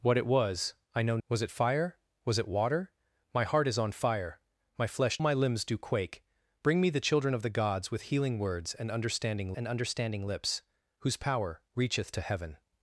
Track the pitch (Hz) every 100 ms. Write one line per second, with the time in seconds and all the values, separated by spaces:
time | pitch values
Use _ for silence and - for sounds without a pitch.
0 | 123 120 113 131 107 90 - - _ 117
1 | 113 113 - 113 110 - 120 143 175 -
2 | _ _ - 110 98 98 117 156 185 _
3 | _ _ _ 123 117 156 143 113 110 -
4 | 127 110 87 - _ _ _ - 113 -
5 | 127 - 156 139 131 113 - 113 - 110
6 | 92 - _ _ _ _ 151 175 185 143
7 | - 151 139 123 113 107 107 95 95 113
8 | - 143 139 113 101 87 85 - 113 113
9 | 113 - 113 104 95 95 117 120 123 -
10 | 113 104 98 95 - - _ _ _ _
11 | 131 - 143 127 92 80 _ - 123 -
12 | 101 - - 98 85 76 _ _